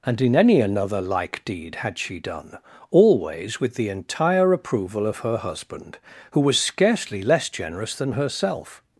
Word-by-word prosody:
And 125 Hz, -3 st, -2 dB
in 125 Hz, -1 st, +3 dB
any 215 Hz, -, +7 dB
another 100 Hz, -1 st, -2 dB
like 90 Hz, -2 st, -4 dB
deed 80 Hz, -2 st, -9 dB
had -, -, -6 dB
she -, -, -6 dB
done; -, -, -11 dB, 0.3 s
always -, -, +4 dB
with 125 Hz, -2 st, -3 dB
the 115 Hz, -4 st, -3 dB
entire 175 Hz, -, +1 dB
approval 105 Hz, -, -3 dB
of 105 Hz, -, -3 dB
her 115 Hz, -1 st, -3 dB
husband, -, -, -11 dB, 0.3 s
who 150 Hz, -, +2 dB
was 140 Hz, -3 st, +4 dB
scarcely 195 Hz, -, +1 dB
less -, -, +2 dB
generous 95 Hz, +8 st, -7 dB
than 135 Hz, -2 st, -4 dB
herself. 140 Hz, -1 st, -4 dB
115 Hz, 160 wpm, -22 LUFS, 100-140 Hz, 0.3 s, any